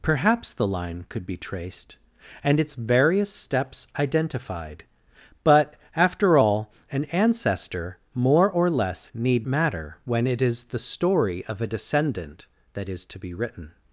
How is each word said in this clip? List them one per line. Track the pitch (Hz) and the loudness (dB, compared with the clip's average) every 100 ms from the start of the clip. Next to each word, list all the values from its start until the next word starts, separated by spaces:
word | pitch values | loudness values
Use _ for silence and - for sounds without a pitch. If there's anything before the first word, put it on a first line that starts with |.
Perhaps | - 147 185 233 - | 0 0 2 0 -4
the | - 101 | -2 -2
line | 92 87 85 87 | 0 -4 -8 -8
could | 110 90 | -8 -6
be | 87 | -8
traced, | - 92 87 - - - _ _ - - | -8 -8 -8 -12 -16 -20 _ _ -20 -4
and | 147 151 | 0 2
its | 160 | 0
various | 120 113 123 147 190 202 | -4 2 4 6 2 -2
steps | - - 131 135 - - - | -6 -2 -2 -2 -8 -8 -4
identified, | 143 156 160 - - 87 78 76 - _ _ _ - _ | 0 0 0 -6 -6 -8 -8 -14 -20 _ _ _ -20 _
but, | 160 147 151 - _ | 6 6 4 -6 _
after | - 175 - 185 156 | 2 2 4 4 6
all, | 107 104 107 _ _ | 6 2 -2 _ _
an | 139 | -6
ancestor | 147 170 226 226 - 92 - 90 85 - _ | -2 0 2 2 0 -2 -4 -6 -6 -10 _
more | 123 127 151 196 | 0 4 4 4
or | 180 175 | 2 2
less | 147 95 92 - | 2 0 -4 -10
need | 113 123 120 117 | -2 2 2 0
matter | 139 160 85 78 - | 0 0 -2 -8 -12
when | - 117 123 | -2 0 0
it | 120 | 2
is | 127 117 | 0 0
the | - 117 | -6 -6
story | - - 175 190 104 90 - | -6 -2 2 2 0 -2 -8
of | 98 | -6
a | 113 | -4
descendant | 107 - 147 156 101 78 73 - _ _ | -6 -2 0 0 -4 -8 -14 -20 _ _
that | - 98 | -8 -6
is | 90 - | -8 -10
to | 95 | -10
be | 90 | -10
written. | 87 117 - 78 _ _ | -6 -6 -8 -16 _ _